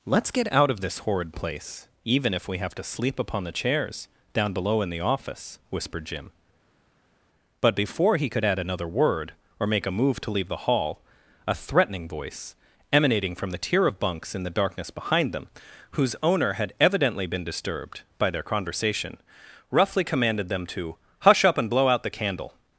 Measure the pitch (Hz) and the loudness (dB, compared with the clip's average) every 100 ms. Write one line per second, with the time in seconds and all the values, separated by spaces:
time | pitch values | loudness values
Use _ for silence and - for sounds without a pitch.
0 | - 160 - 254 220 139 143 104 117 - | 2 0 2 -2 2 4 4 2 -4 -4
1 | - 95 82 - 85 73 - - - _ | -2 -2 -2 -6 -6 -6 -10 -16 -18 _
2 | 113 131 127 90 - 92 95 - - - | -2 0 0 -4 -4 -4 -4 -6 -8 -4
3 | 123 - 117 104 87 - 123 147 107 - | -4 -2 -4 -4 -4 -4 -2 -2 -4 -10
4 | - _ _ 110 104 95 95 110 92 85 | -14 _ _ -2 0 0 0 0 0 -2
5 | 95 135 - - - - _ 90 - 85 | -2 -2 -4 -12 -14 -16 _ -8 -6 -8
6 | 78 78 - _ _ _ _ _ _ _ | -8 -10 -12 _ _ _ _ _ _ _
7 | _ _ _ _ _ _ 120 101 104 - | _ _ _ _ _ _ 4 4 -2 2
8 | 190 170 131 123 104 92 90 92 85 98 | 2 2 0 0 0 0 -2 -4 -2 2
9 | 147 85 78 - _ _ 104 107 95 95 | 2 2 -4 -12 _ _ 0 0 0 0
10 | 135 123 - 101 92 85 - 120 78 - | 0 0 -2 -2 -2 -2 0 2 0 -6
11 | _ _ _ _ - 101 - 165 185 92 | _ _ _ _ -4 -4 2 2 2 -2
12 | 82 80 71 - - - _ _ _ 147 | -6 -8 -8 -10 -16 -18 _ _ _ 4
13 | 147 110 90 87 98 90 - 185 175 101 | 6 4 0 -4 -4 -4 0 2 2 2
14 | 98 82 - 98 90 90 98 - 85 - | -2 -2 -6 -6 -2 0 0 -2 -10 -8
15 | - 165 139 82 - - - - - - | 0 2 2 -4 -10 -20 -20 -20 -8 0
16 | 131 - 160 185 113 95 101 - 165 190 | 0 2 2 2 0 0 -4 4 4 4
17 | 135 95 92 92 82 - - 80 65 - | 0 0 -4 -2 -4 -4 -4 -4 -6 -14
18 | _ _ 101 85 - 107 85 - 110 104 | _ _ 0 0 -2 -2 -2 -2 -2 -2
19 | 82 - _ - - - _ 135 196 196 | -6 -12 _ -20 -20 -20 _ 2 4 2
20 | 170 143 117 107 90 95 87 - 82 - | 0 2 2 0 -2 -4 -4 -6 -8 -10
21 | _ _ 196 202 185 151 113 123 135 123 | _ _ 6 8 4 2 0 2 4 2
22 | 104 - 104 87 67 _ _ | -2 -4 -4 -4 -10 _ _